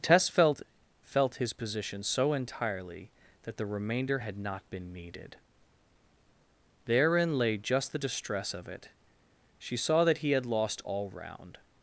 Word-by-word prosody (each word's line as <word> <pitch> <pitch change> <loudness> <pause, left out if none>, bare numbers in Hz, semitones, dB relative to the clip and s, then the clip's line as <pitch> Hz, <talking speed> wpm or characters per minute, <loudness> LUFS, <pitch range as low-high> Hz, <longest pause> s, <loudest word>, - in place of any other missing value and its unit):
Tess 180 +3 +7
felt 155 -5 +5 0.4
felt 135 -2 +1
his 120 -3 -2
position 105 -3 -6
so 135 +7 +2
entirely 110 -9 -5 0.3
that - - -10
the 110 - -3
remainder 115 +7 -2
had 105 -5 -8
not 100 -1 -7
been 90 -1 -10
needed. 85 -1 -14 1.5
Therein 160 +5 +4
lay 110 -3 +2
just 130 +6 0
the 155 - -3
distress 135 -4 -3
of - - -11
it; - - -13 0.7
she 120 - -6
saw 160 +7 +4
that 160 -2 +4
he 150 -1 -1
had 130 -3 +2
lost 110 -2 -1
all 100 0 -4
round. - - -14
120 Hz, 145 wpm, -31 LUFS, 100-140 Hz, 1.5 s, Tess